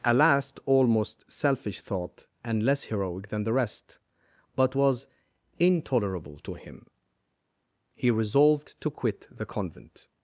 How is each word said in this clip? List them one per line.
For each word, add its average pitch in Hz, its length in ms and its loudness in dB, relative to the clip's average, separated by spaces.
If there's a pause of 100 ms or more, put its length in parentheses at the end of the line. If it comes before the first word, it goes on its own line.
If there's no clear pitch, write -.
A 120 100 2
last, 139 520 2
almost 123 640 2
selfish 135 480 -2
thought, - 480 -8 (160)
and 113 200 -2
less 135 220 0
heroic 98 440 -4
than 107 140 -4
the 110 100 -2
rest, - 460 -4 (560)
but 131 200 0
was 135 340 0 (500)
intolerable 101 800 0
to 92 140 -8
him. 71 320 -14 (1080)
He 123 160 0
resolved 139 720 2
to 156 80 -2
quit - 400 -4
the 113 160 -8
convent. - 640 -8 (140)